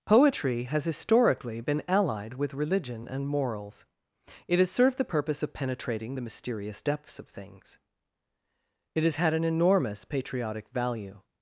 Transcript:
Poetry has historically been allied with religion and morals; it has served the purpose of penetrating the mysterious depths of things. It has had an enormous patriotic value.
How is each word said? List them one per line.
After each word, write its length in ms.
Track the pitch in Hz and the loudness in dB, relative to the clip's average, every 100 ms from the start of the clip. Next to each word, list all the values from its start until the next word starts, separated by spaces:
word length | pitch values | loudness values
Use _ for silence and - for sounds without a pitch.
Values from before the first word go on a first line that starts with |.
Poetry 580 | - 220 294 - 135 120 | 6 6 6 4 -2 -2
has 220 | 123 151 | -2 -2
historically 760 | 160 156 - 233 226 131 123 113 | -2 -6 2 4 6 2 -2 -6
been 240 | 120 147 - | -2 -2 2
allied 460 | 190 175 107 110 | 2 2 -2 -6
with 200 | 127 139 | -4 -4
religion 540 | 139 151 190 127 113 113 | -2 -2 -2 -2 -10 -6
and 200 | 139 139 | -6 -2
morals; 580 | 143 131 107 104 - - _ _ _ - - - | 0 -2 -4 -8 -16 -20 _ _ _ -20 -20 -2
it 120 | 175 | 2
has 120 | 180 | 2
served 260 | - 254 254 | 4 4 4
the 60 | |
purpose 400 | 262 160 135 143 | 0 0 0 -2
of 100 | 143 | -4
penetrating 640 | - 131 127 - 110 110 | -2 -4 -2 -2 -4 -4
the 80 | 135 | -6
mysterious 600 | 120 - - 110 101 104 | -6 -6 -6 -4 -6 -4
depths 360 | - 147 - - | -2 -2 -6 -16
of 100 | - | -14
things. 500 | - 95 98 - - _ _ _ _ _ _ _ _ _ _ _ | -14 -14 -18 -20 -20 _ _ _ _ _ _ _ _ _ _ _
It 100 | 160 | 0
has 120 | 160 151 | 0 2
had 180 | 165 | 0
an 100 | 160 | 2
enormous 600 | 165 165 175 - 120 104 | 0 4 4 4 2 -4
patriotic 680 | - 139 - 127 113 107 - | -4 -4 -4 -4 -4 -6 -6
value. 520 | 123 123 117 98 101 _ _ | -4 -2 -4 -8 -14 _ _